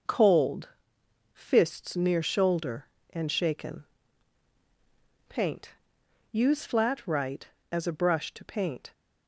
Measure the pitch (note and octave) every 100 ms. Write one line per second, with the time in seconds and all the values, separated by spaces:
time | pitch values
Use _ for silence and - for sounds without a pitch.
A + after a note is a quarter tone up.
0 | - - G#3 E3+ C3+ - - _ _ _
1 | _ _ _ _ - B3 E3 - - F3+
2 | F3+ F3 E3 - F#3+ F3 D3 A#2 - _
3 | _ E3+ D#3 - E3+ D3+ - - - _
4 | _ _ _ _ _ _ _ _ _ _
5 | _ _ _ - F3+ - - - _ _
6 | _ _ _ G#3+ B3+ D4 - A#3 A3+ C4+
7 | - D3+ C3+ C#3 - _ _ E3+ E3+ D#3
8 | F3+ D#3+ - - - A3 F#3 C3 - _
9 | _ _